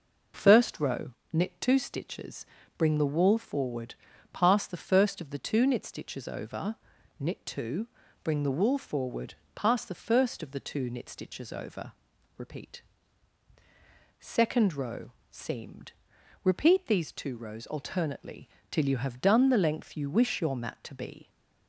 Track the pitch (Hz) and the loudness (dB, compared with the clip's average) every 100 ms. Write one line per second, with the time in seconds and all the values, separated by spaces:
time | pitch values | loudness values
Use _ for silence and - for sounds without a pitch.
0 | _ _ _ - 196 220 240 - 143 113 | _ _ _ 4 8 8 8 -2 -2 -2
1 | 127 - _ 160 180 _ - 269 - - | -6 -14 _ 0 0 _ 2 2 2 -10
2 | - - - - - - - _ 160 151 | -8 -12 -10 -12 -18 -20 -20 _ 0 2
3 | 143 151 185 220 - 151 131 117 117 - | 2 4 4 4 0 -4 -2 -4 -8 -14
4 | - - _ - 175 202 - - - 190 | -20 -20 _ 2 4 4 0 -10 2 4
5 | 202 - 143 139 - 220 262 262 - - | 4 -2 -10 -8 0 2 2 0 -4 -12
6 | - 135 123 117 110 110 175 220 _ _ | -10 -10 -6 -8 -6 -4 -6 -6 _ _
7 | _ _ 143 - - - 113 156 226 _ | _ _ -6 -6 -8 -6 -4 -4 -6 _
8 | _ _ - 147 143 135 214 277 - 143 | _ _ -2 0 0 2 2 0 -2 -4
9 | 127 123 117 - _ - 208 240 - - | -4 -6 -10 -14 _ -2 0 0 -4 -14
10 | - 240 254 - 135 135 - 147 123 120 | 0 2 2 -4 -8 -8 -6 -4 -4 -6
11 | - - - - 117 113 - - - _ | -10 -14 -14 -12 -10 -8 -8 -8 -10 _
12 | _ _ _ - 123 127 - - _ _ | _ _ _ -16 -12 -12 -14 -20 _ _
13 | _ _ _ _ _ - _ _ - - | _ _ _ _ _ -20 _ _ -20 -20
14 | _ _ - - 226 240 208 143 123 104 | _ _ -4 0 2 4 2 0 -4 -6
15 | 110 _ _ - - 123 110 - - _ | -10 _ _ -12 -8 -6 -8 -14 -18 _
16 | _ _ _ - 185 180 311 370 - 190 | _ _ _ -2 0 4 4 4 2 0
17 | 156 - 139 120 110 110 - 151 - 185 | 0 -8 -8 -6 -8 -10 -6 -8 -4 -2
18 | 160 139 - - - _ _ - 139 127 | -2 -4 -10 -14 -16 _ _ 0 2 0
19 | 131 123 196 226 262 240 165 156 - - | -2 0 4 6 6 4 2 -2 -8 -6
20 | 143 170 247 - 151 131 117 - - 135 | 0 2 2 0 -2 -2 -6 -10 -16 -10
21 | 113 - - _ _ _ | -10 -10 -20 _ _ _